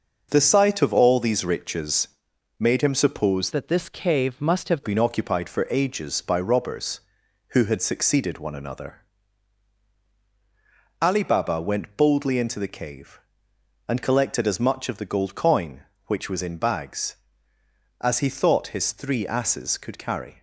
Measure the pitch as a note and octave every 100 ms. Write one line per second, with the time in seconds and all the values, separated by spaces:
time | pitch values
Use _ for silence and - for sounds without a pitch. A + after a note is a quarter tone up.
0 | _ _ _ D3 - G3+ G3+ G3+ B2+ G#2
1 | B2 B2+ A2+ G#2+ F2 F2 - E2+ D2+ -
2 | - _ _ _ _ _ A#2 B2 C#3+ C3
3 | C3+ - G2+ F#2+ F#2 D3 - F3 - -
4 | F#3 D3 C3 A#2+ D3+ F3+ - D#3+ - G2+
5 | A#2 - - F#2 F2+ - - C3 C3+ -
6 | D2+ - - F2+ F#2+ B2 - A#1+ - -
7 | _ _ _ _ _ B2+ G#2+ G#2+ - -
8 | - D3 F#2+ D#2 D2+ D2 C#2 C2+ C#2+ -
9 | _ _ _ _ _ _ _ _ _ _
10 | _ _ _ _ _ _ _ _ _ _
11 | E3+ G#3 G3 G#2 F2 E2 F2 G#2 E2+ -
12 | D3 C#3+ C3+ B2+ A#2 - G2+ - D#2 C#2
13 | - - _ _ _ _ _ _ - B2
14 | - C3+ C3+ - G#2 F#2+ B2 C3 - G#2+
15 | G2+ G2+ G2 - E3 C3 E2 C#2 - _
16 | _ G2+ - F#2 F2 E2 A#2 F#2 C#2 -
17 | - - _ _ _ _ _ _ _ _
18 | B2 B2 C3+ - F3+ C#3+ - G2+ - -
19 | C3+ B2+ G2+ A#2+ A#2 - B1+ - - -
20 | - F2+ C2 -